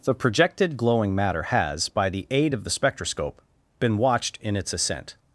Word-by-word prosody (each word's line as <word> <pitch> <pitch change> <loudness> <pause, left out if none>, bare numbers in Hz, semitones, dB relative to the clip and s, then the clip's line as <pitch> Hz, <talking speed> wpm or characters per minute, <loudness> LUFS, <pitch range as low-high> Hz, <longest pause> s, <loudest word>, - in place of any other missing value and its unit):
The 130 -2 +1
projected 165 - +2
glowing 115 -4 +2
matter 95 -5 0
has, 75 +5 0
by 95 - 0
the 95 0 -7
aid 140 +1 +2
of 105 - -3
the - - -9
spectroscope, - - -1 0.4
been 115 -4 +2
watched 120 +1 +1
in 105 -2 -3
its 100 -3 -3
ascent. - - -2
115 Hz, 180 wpm, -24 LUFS, 95-135 Hz, 0.4 s, projected